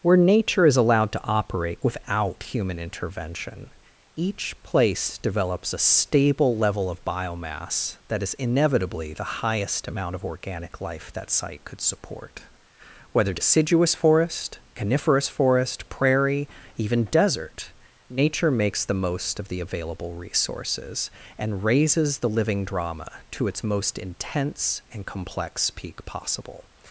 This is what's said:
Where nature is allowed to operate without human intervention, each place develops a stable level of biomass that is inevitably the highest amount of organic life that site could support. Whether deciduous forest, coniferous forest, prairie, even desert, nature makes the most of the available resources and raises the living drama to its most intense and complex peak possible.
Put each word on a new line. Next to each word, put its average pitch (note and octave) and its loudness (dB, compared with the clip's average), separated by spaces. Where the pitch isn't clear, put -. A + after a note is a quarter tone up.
Where F3+ 8
nature F#3 6
is C3 8
allowed A2+ 6
to - -4
operate F#2+ -2
without G#2 -2
human F#2 -4
intervention, E2+ -8
each F3+ -4
place - 0
develops F#2+ -2
a - -2
stable C#3 4
level G2+ 0
of E2+ -8
biomass F2 -6
that G2+ -2
is F#2+ -4
inevitably A#2+ 0
the - -8
highest A2 -2
amount F#2 -4
of F2 -8
organic E2+ -8
life E2+ -8
that F#2 -8
site - -6
could - -14
support. - -8
Whether G2 4
deciduous D#3+ 4
forest, - 2
coniferous C3+ 2
forest, B2+ 2
prairie, C#3 2
even A#2 2
desert, C3+ 0
nature D3 2
makes G#2+ 2
the - 0
most F#2 -2
of G2+ -8
the F#2 -4
available E2+ -6
resources - -6
and G#2+ -2
raises D3 2
the A#2+ 0
living G#2+ 0
drama E2+ -4
to A#2+ -2
its - -4
most G#2 -2
intense - -4
and G2+ -8
complex - -6
peak - -12
possible. - -10